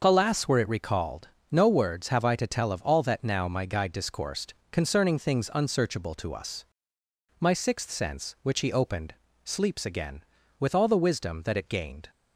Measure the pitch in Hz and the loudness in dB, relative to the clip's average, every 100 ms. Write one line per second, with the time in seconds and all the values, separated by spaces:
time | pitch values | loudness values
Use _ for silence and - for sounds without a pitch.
0 | 190 185 208 208 - 127 104 113 - 98 | 6 6 4 0 2 2 2 -2 0 0
1 | 82 - - _ _ 151 220 180 95 85 | 0 -6 -16 _ _ 4 6 4 2 -2
2 | - 123 120 120 110 - 113 92 139 160 | -2 2 2 0 -2 0 -2 -2 2 2
3 | 135 107 110 98 90 90 95 104 98 95 | 2 -2 0 0 0 -2 -2 -2 -2 -4
4 | - - 73 69 - - _ - 165 208 | -6 -6 -6 -6 -12 -16 _ 0 2 2
5 | 190 156 - 131 104 151 147 - 117 - | 2 2 0 0 0 -2 -2 0 -2 -2
6 | 85 78 85 57 - - - _ _ _ | -6 -8 -8 -8 -10 -12 -16 _ _ _
7 | _ _ _ _ 170 180 - 240 - - | _ _ _ _ 0 2 0 -4 -6 -6
8 | 80 71 - - 131 131 151 127 127 87 | -6 -6 -12 -6 -2 0 0 0 0 -4
9 | 80 - _ _ - - 202 - 104 90 | -8 -14 _ _ -10 -2 -2 -2 -6 -6
10 | 73 69 _ _ _ _ 135 180 220 208 | -6 -10 _ _ _ _ 0 2 4 4
11 | 175 151 90 82 95 104 - 98 76 71 | 2 0 -4 -4 -2 -2 -2 -6 -6 -12
12 | - _ _ | -18 _ _